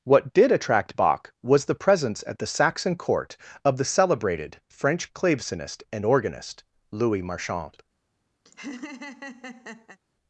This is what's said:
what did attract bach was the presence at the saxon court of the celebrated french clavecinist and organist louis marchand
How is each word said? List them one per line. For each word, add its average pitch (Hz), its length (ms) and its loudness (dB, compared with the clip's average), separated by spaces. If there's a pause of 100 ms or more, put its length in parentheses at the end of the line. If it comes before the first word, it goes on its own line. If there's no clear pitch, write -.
what 131 300 4
did 247 180 6
attract 117 440 0
bach 80 360 0 (120)
was 135 220 4
the 156 100 -2
presence 147 500 0
at 117 140 -10
the - 80 -4
saxon 165 480 0
court 85 420 -2 (280)
of 139 100 4
the 131 80 -2
celebrated 107 840 0
french - 440 -2
clavecinist 113 800 -4
and 104 140 -6
organist 104 580 -2 (260)
louis 107 320 -2
marchand 87 640 -8 (2500)